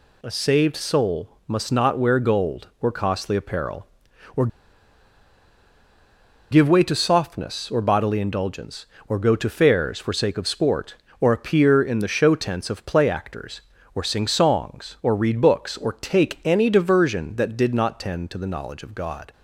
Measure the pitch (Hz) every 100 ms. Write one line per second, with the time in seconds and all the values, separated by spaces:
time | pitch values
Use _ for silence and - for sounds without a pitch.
0 | _ _ 123 - - 143 156 - - 151
1 | 107 80 90 _ - 110 - 123 127 -
2 | 123 127 117 104 90 64 - _ 120 -
3 | 98 92 - 101 - 90 65 50 - _
4 | _ _ - - 120 _ _ _ _ _
5 | _ _ _ _ _ _ _ _ _ _
6 | _ _ _ _ _ 147 147 175 175 156
7 | - 175 156 - 82 - - 123 107 104
8 | 107 107 101 98 95 - 57 - - -
9 | - 104 113 113 113 - 156 98 71 58
10 | - 101 107 101 95 - 151 82 - -
11 | _ _ 127 113 - 156 143 139 131 113
12 | 101 - 156 156 - 90 - 104 - 160
13 | 139 85 - - - - _ _ _ -
14 | - 107 107 - 165 101 - - - -
15 | 127 104 113 117 151 - - - 113 -
16 | - 190 156 - 160 185 226 208 175 185
17 | 160 101 78 110 113 113 123 120 113 -
18 | 104 87 87 92 95 85 65 73 76 104
19 | 85 71 - _